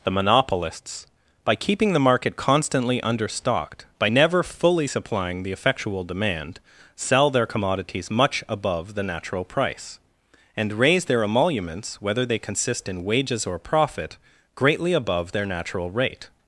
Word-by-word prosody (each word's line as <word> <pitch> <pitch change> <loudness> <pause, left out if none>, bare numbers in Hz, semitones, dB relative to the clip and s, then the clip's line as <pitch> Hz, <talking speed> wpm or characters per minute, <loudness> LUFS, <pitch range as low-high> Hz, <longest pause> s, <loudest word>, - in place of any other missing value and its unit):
The - - 0
monopolists, 100 -3 +1 0.4
by - - +4
keeping 205 0 +1
the 155 - +4
market 125 -2 +3
constantly 135 -3 +2
understocked 110 -1 -2
by 105 - +4
never 160 +11 +5
fully 170 -5 +1
supplying 95 -8 -4
the 95 - -6
effectual 100 -3 -1
demand, 90 -3 -4 0.4
sell 140 +3 +4
their 125 -4 +2
commodities 95 -3 -4
much 130 +6 +2
above 100 -3 -4
the 100 - -3
natural 90 0 -5
price, - - -4 0.6
and 105 -1 -2
raise 165 +10 +5
their 125 -6 +2
emoluments, 105 - -1
whether 105 +5 0
they 115 -3 -1
consist 110 +4 -3
in 90 -2 -7
wages 120 +2 0
or 90 -3 -5
profit, 155 -3 -1 0.4
greatly 165 +6 +3
above 90 - -1
their 100 0 -2
natural 90 -1 -5
rate. - - -2
110 Hz, 140 wpm, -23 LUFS, 95-135 Hz, 0.6 s, never